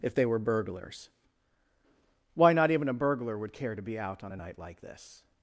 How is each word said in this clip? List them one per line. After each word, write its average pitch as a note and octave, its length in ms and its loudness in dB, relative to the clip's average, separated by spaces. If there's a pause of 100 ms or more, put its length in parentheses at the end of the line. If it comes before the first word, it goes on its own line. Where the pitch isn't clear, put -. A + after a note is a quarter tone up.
If B2+ 120 -4
they C3 100 4
were A2+ 140 0
burglars. G#2+ 720 -4 (1200)
Why, E3+ 200 8
not D#3+ 180 6
even D3 180 2
a C3 40 0
burglar B2 440 0
would G#2+ 160 -6
care A2+ 220 -6
to G#2 80 -8
be A2 160 -6
out G2 240 -6
on G2 100 -10
a F#2+ 60 -10
night F2+ 240 -12
like F2 260 -14
this. - 420 -20 (200)